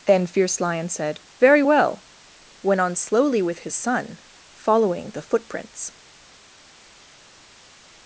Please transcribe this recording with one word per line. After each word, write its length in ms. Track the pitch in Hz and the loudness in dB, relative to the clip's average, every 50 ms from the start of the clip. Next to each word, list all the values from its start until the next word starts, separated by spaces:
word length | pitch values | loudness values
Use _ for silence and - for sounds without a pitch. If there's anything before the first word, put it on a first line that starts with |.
| _ | _
Then 200 | - 196 185 180 | 4 2 2 2
Fierce 340 | 170 - 196 185 180 - - | 0 0 0 0 0 -2 -4
lion 300 | 185 175 170 165 165 175 | -4 -6 -4 -6 -8 -8
said 300 | - - 156 151 151 - - - - - | -8 -6 -6 -6 -8 -10 -14 -20 0 2
"Very 240 | 247 262 294 294 | 4 6 6 4
well," 420 | 277 277 302 285 175 123 107 - - - - - - - - - - - - - | 4 4 4 4 2 2 -2 -6 -16 -20 -20 -20 -20 -20 -20 -20 -20 -20 -20 -6
went 180 | - 190 196 185 | -2 0 0 2
on 160 | 185 180 175 | 0 -2 -2
slowly 460 | - - - 208 226 285 294 247 214 | -6 -4 0 0 2 2 2 0 0
with 180 | 185 170 170 - | -2 -2 -4 -6
his 160 | - 165 - | -10 -12 -10
son, 440 | - - 233 254 196 - - - - - - - - - - | -6 -4 -4 -4 -4 -6 -8 -16 -20 -20 -20 -20 -20 -20 -20
following 580 | - - - - 220 226 220 190 170 170 - - | -20 -6 0 2 2 2 2 0 -2 -4 -8 -10
the 120 | - 143 | -12 -14
footprints. 720 | - - - 226 - - - - - - - - - - - - - - - - - - - - - - - - - - - - - - - - - - - - - - - - - - - - - - - - - - - - - | -6 -2 -2 -2 -2 -6 -12 -12 -12 -14 -16 -16 -16 -16 -16 -20 -20 -20 -20 -20 -20 -20 -20 -20 -20 -20 -20 -20 -20 -20 -20 -20 -20 -20 -20 -20 -20 -20 -20 -20 -20 -20 -20 -20 -20 -20 -20 -20 -20 -20 -20 -20 -20 -20 -20 -20 -20